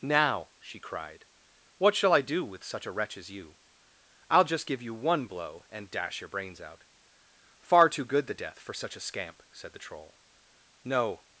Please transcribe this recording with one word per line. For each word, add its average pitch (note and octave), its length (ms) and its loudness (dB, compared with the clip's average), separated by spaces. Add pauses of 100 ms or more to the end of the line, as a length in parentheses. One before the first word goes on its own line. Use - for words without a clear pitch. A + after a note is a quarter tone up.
"Now", C#3 480 2 (100)
she - 200 -16
cried, D#2+ 460 -10 (520)
"what G3 160 6
shall G3 180 4
I D#3 100 6
do C#3+ 220 -2
with F#2+ 200 -10
such - 240 -8
a G#2 40 -8
wretch G#2 260 -4
as F2 120 -16
you? F#2 280 -14 (720)
I'll F3 140 6
just D#3+ 220 0
give B2+ 160 -4
you A#2 120 -8
one C3 340 0
blow, F2 420 -8
and G#2 220 -12
dash F2+ 300 -6
your F#2 60 -12
brains F#2+ 320 -8
out!" E2 260 -16 (760)
"Far E3+ 280 8
too D3 180 -4
good C3+ 200 2
the A2 80 -8
death E2+ 260 -10
for - 140 -12
such - 220 -8
a G#2 40 -14
scamp", F2+ 520 -10
said - 220 -14
the - 60 -18
Troll. D#2 380 -14 (680)
"No! B2 380 0 (180)